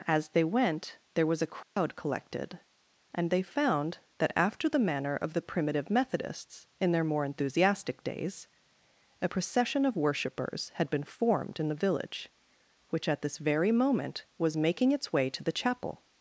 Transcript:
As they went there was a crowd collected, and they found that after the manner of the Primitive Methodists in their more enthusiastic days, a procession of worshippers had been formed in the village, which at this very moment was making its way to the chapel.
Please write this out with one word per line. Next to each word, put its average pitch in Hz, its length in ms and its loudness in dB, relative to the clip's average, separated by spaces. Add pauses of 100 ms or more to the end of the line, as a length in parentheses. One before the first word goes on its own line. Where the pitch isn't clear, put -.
As 156 220 2
they 165 140 4
went 175 540 0 (160)
there 160 120 4
was 160 160 2
a 160 120 -2
crowd - 420 -4
collected, - 640 -6 (540)
and 170 160 -2
they 180 120 2
found 175 560 0 (220)
that 165 140 2
after 214 360 2
the 285 100 2
manner 143 360 0
of 160 180 -4
the 170 80 0
Primitive 147 480 -2
Methodists - 800 -2 (120)
in 180 120 2
their 165 120 2
more 151 220 0
enthusiastic 151 760 0
days, - 440 -6 (720)
a 180 60 0
procession 247 600 0
of 254 120 0
worshippers 143 760 -2
had 156 160 -2
been 147 120 -2
formed 180 560 0
in 156 100 0
the 151 120 -4
village, - 480 -2 (600)
which 160 200 -2
at 147 140 0
this - 160 -4
very 156 320 2
moment 233 540 2 (120)
was 160 180 2
making 170 360 4
its 277 200 -2
way 135 200 2
to - 120 -10
the 165 100 0
chapel. - 500 -4 (180)